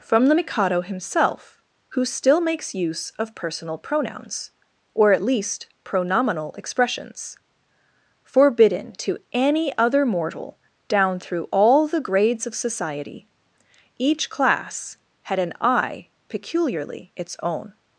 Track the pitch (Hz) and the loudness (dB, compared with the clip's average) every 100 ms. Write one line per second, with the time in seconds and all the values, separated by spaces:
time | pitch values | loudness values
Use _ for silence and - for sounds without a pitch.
0 | - 226 262 311 330 - 190 180 180 185 | 2 4 6 4 0 -2 0 0 -2 -10
1 | - 339 247 - - _ _ _ _ - | -4 0 0 0 -16 _ _ _ _ -4
2 | 254 - 254 320 330 320 - 190 170 160 | -4 0 4 4 2 -4 -6 -2 -2 -4
3 | - - 220 - 165 - 160 160 - 302 | -10 -8 -8 -6 -8 -8 -10 -10 -2 -2
4 | 247 - - - - _ _ _ _ - | -2 -8 -12 -12 -12 _ _ _ _ 4
5 | 208 185 208 233 202 - - _ - 185 | 6 6 4 0 -2 -8 -14 _ -4 -2
6 | 180 196 254 170 156 - - - 240 - | 2 0 0 -2 -6 -10 -6 0 0 0
7 | - - - - _ _ _ _ _ _ | -10 -14 -16 -18 _ _ _ _ _ _
8 | _ _ _ 262 285 233 214 180 - - | _ _ _ 6 6 6 4 4 -8 -8
9 | - - _ 247 269 302 320 - 233 277 | -6 -6 _ 0 2 2 -2 0 2 4
10 | 269 180 160 - - _ _ _ _ 202 | 2 0 -4 -6 -12 _ _ _ _ 2
11 | 190 185 - 170 - 190 220 277 311 330 | 2 0 -4 -6 0 4 6 6 4 -2
12 | 247 190 214 226 233 - 233 - 165 147 | 0 2 2 0 -6 -6 -6 -4 -6 -6
13 | 147 - _ _ _ _ _ _ _ _ | -10 -14 _ _ _ _ _ _ _ _
14 | 262 311 - - 254 156 180 - - - | -2 0 -4 0 2 0 -4 -12 -14 -18
15 | _ _ - 190 175 - 233 247 135 - | _ _ -4 -2 -2 0 0 2 -2 -8
16 | 175 _ _ 214 - 339 320 170 - - | -16 _ _ -10 -4 -2 0 -2 -6 -10
17 | 180 - 175 - 175 151 202 _ _ | -12 -12 -10 -6 -4 -4 -8 _ _